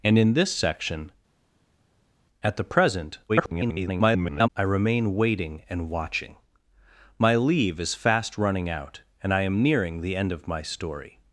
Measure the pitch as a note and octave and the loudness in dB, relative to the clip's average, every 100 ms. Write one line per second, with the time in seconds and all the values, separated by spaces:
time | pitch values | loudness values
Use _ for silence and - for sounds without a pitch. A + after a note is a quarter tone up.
0 | G#2+ A2 A2 B2+ F#3+ - E2+ - - D#2+ | 4 6 6 4 0 0 -2 -2 -6 -8
1 | D#2 _ _ _ _ _ _ _ _ _ | -10 _ _ _ _ _ _ _ _ _
2 | _ _ _ _ G#2+ - G2 - F3+ F#2 | _ _ _ _ -4 -2 0 2 2 0
3 | D#2 - - G#2+ - E2+ A#2+ D#2+ F#2 F2+ | -8 -14 0 0 0 -4 -2 -2 -4 2
4 | A2 G#2+ F2 D2 A#2 - G2 G2 G#2+ A#2+ | 2 4 0 0 0 0 0 2 2 2
5 | A2 G2 A2+ G2+ D#2+ D#2 - F2 E2 E2 | 0 0 0 0 -4 -10 -8 -6 -4 -6
6 | D#2 - - - _ _ _ _ _ _ | -6 -8 -10 -20 _ _ _ _ _ _
7 | - _ A2+ A#2 C3 F3 G2 D#2+ E2+ - | -20 _ 4 4 2 2 0 -2 -6 -2
8 | A#2+ A2+ A2 - G#2 F#2+ F2 D#2+ C#2 - | 0 0 -2 -2 0 0 -2 -6 -8 -18
9 | _ _ F#2+ F#2+ F#2+ G2 C3+ D3 F2 E2 | _ _ 0 0 2 2 2 2 -2 -4
10 | F2+ F#2 G2 E2+ F2 D#2+ D2+ - E2+ D2 | -4 -2 -2 -4 -6 -6 -6 -10 -8 -8
11 | C2+ _ _ | -14 _ _